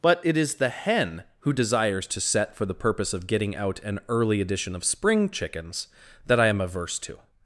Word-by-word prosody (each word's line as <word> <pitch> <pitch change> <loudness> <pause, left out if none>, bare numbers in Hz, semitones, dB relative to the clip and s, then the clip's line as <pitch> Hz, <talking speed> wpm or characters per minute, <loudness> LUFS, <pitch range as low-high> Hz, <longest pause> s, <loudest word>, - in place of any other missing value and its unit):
But 175 +1 +6
it 165 -2 +2
is 155 -1 +2
the 130 -3 +2
hen 85 -6 -1 0.2
who 145 - +1
desires 110 -7 +1
to - - -3
set - - +2
for - - -2
the - - -4
purpose - - -1
of 90 -2 -6
getting 105 -2 0
out 95 -2 -3
an 100 -1 -5
early 115 -3 +2
edition 95 -1 -3
of 90 - -10
spring 210 - +3
chickens 85 - -6 0.4
that 120 -1 +5
I 115 - +8
am 105 -2 +2
averse 90 -2 -4
to. - - -11
105 Hz, 210 wpm, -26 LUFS, 95-130 Hz, 0.4 s, I